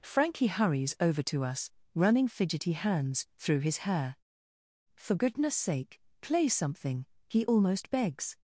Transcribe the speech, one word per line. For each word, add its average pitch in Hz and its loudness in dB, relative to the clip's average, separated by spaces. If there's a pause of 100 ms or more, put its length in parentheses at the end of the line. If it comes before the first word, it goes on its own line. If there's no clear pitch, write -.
Frankie 285 0
hurries 165 0
over 156 2
to 139 -2
us, 131 -6 (260)
running 226 4
fidgety 170 -2
hands 156 -2 (120)
through 151 0
his 151 -2
hair. 151 -2 (800)
"For - -2
goodness 254 0
sake, 139 -4 (220)
play 320 0
something," 135 -2 (220)
he 226 0
almost 196 2
begs. 233 -2 (160)